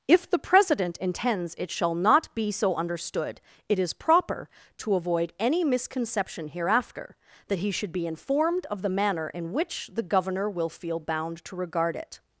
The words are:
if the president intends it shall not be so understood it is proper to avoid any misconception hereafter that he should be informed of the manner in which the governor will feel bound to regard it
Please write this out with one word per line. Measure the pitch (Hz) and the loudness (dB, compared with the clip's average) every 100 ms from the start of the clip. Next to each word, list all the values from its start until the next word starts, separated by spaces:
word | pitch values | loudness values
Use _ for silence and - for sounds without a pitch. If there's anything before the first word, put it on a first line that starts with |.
| - | 6
if | 349 - | 4 6
the | 311 | -2
president | - 381 392 202 180 - | 6 6 6 2 0 -2
intends | 185 180 247 202 170 - | -4 0 0 0 -4 -6
it | 180 | -6
shall | - 170 | 0 0
not | 170 190 294 - | 2 4 4 2
be | - 214 | -4 -2
so | 202 196 | 0 0
understood | 156 170 170 - 180 139 113 _ - _ | 0 -2 -4 -4 -4 -4 -8 _ -20 _
it | 185 | 0
is | 180 | 0
proper | - - 339 - - - - - - | -2 4 4 4 -8 -8 -18 -20 -10
to | 220 | 0
avoid | 185 170 170 170 - | 0 2 0 0 0
any | 226 339 | 0 2
misconception | 320 254 - 262 233 214 180 - 151 | 2 0 -2 -4 -2 -4 -4 -6 -8
hereafter | 160 175 233 - - - - _ - _ | -4 2 2 0 -14 -16 -18 _ -20 _
that | 196 | -2
he | 202 | 0
should | 185 196 | -2 -4
be | 180 165 | -4 -4
informed | 160 - 277 320 349 - | -6 0 2 2 0 -4
of | 202 | -4
the | 190 | -2
manner | 185 208 170 156 | 0 0 0 -4
in | 175 165 | -6 -4
which | 214 - - - | -2 -2 -6 -6
the | 185 | -8
governor | 180 196 180 185 208 | 2 0 2 -2 -2
will | 175 165 | -2 -4
feel | - 165 165 | -4 -6 -4
bound | 156 156 160 165 | -2 -4 -4 -8
to | - | -10
regard | 180 180 170 165 | -8 -4 0 0
it | 156 - - _ _ | -2 -10 -16 _ _